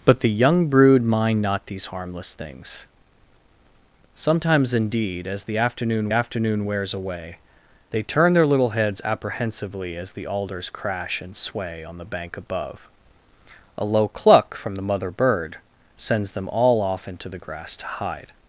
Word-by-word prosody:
But 130 - +6
the 120 - +4
young 135 +11 +4
brood 135 -3 +7
mind 110 -1 +2
not 100 -1 -2
these 95 -2 -5
harmless 90 -1 -6
things. 65 -5 -10 1.3
Sometimes 155 -5 +3
indeed, 110 -6 -1
as 100 +1 -5
the 110 +1 -3
afternoon 115 -3 -1
afternoon 110 -3 0
wears 100 -1 -2
away, 90 -4 -8 0.5
they 110 -1 -2
turn 165 - +4
their 165 -3 +6
little 135 -4 +4
heads 105 -2 -1
apprehensively 105 -4 -4
as 90 +3 -7
the - - -10
alders 100 -3 -5
crash - - -4
and 90 +2 -14
sway 85 -6 -2
on 85 +1 -14
the 85 - -13
bank 85 0 -9
above; - - -8 0.9
a - - -4
low 105 0 +2
cluck - - +6
from 95 - -8
the 95 +1 -7
mother 95 -2 -2
bird 90 -7 0 0.4
sends 105 -4 -1
them 95 -2 -7
all 120 +1 +3
off 95 -1 -4
into 90 -2 -9
the - - -11
grass - - -4
to - - -7
hide. - - -7
105 Hz, 160 wpm, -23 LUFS, 95-120 Hz, 1.3 s, brood